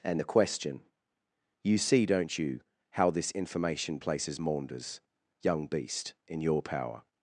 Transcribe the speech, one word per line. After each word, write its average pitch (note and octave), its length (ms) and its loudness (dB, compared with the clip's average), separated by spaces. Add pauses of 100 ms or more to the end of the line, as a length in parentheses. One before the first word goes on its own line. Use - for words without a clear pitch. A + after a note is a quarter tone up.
"And F2 160 0
the D#2 80 0
question?" D#2 560 2 (800)
"You G#2 160 4
see, A#2+ 280 4
don't F#2 320 0
you, C#2 240 -2 (300)
how F2+ 200 4
this E2 200 -2
information E2+ 680 -4
places D2+ 420 -4
Maunders, D2+ 640 -4 (420)
young D#2+ 260 0
beast, - 460 -6 (120)
in E2 140 -6
your D#2 220 2
power?" B1 420 -6 (200)